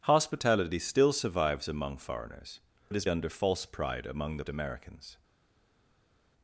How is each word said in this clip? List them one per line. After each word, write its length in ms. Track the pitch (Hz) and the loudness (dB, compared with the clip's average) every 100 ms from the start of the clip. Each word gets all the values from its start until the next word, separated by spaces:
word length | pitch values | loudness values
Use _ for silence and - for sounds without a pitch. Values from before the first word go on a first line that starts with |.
Hospitality 720 | - 156 - 151 123 107 85 87 | 6 4 4 0 4 4 2 -2
still 340 | - 135 139 | 0 6 6
survives 540 | 143 113 87 76 71 - | 4 -2 2 2 0 -4
among 300 | 76 71 69 | -4 -4 -6
foreigners, 600 | - 60 57 - - - _ _ _ | -8 -8 -8 -14 -16 -18 _ _ _
it 80 | 104 | -2
is 80 | 92 | 0
under 200 | 85 78 | 0 -2
false 380 | - 98 92 | 0 0 0
pride 400 | - - 71 62 | -4 -4 -4 -4
among 320 | 60 69 76 76 | -6 -4 -4 -4
the 80 | 71 | -6
Americans. 680 | 73 71 64 - - - - _ _ _ _ _ _ _ _ _ _ _ _ | -4 -6 -8 -14 -18 -20 -20 _ _ _ _ _ _ _ _ _ _ _ _